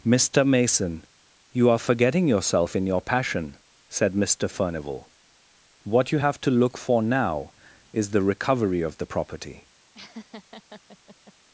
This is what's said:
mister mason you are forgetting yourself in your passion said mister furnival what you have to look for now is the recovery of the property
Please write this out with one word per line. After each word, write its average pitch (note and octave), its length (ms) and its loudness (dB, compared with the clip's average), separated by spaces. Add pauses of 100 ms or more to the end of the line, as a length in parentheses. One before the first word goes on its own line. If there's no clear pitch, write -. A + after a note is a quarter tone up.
mister B2 400 4
mason A#2+ 640 0 (460)
you A#2+ 180 4
are A#2 80 4
forgetting B2+ 500 2
yourself F#2 480 0
in F#2+ 140 0
your F#2 140 0
passion F2 560 -4 (320)
said G2 260 -2
mister G2+ 320 0
furnival D#2 640 -6 (720)
what A#2 300 0
you D#3 60 0
have C#3+ 260 -2
to C#3+ 80 2
look B2 260 2
for A#2 240 0
now A2 520 -2 (400)
is G#2 180 -2
the G#2 100 2
recovery G2 600 0
of D#2+ 160 -6
the F2 80 -6
property - 640 -8 (1900)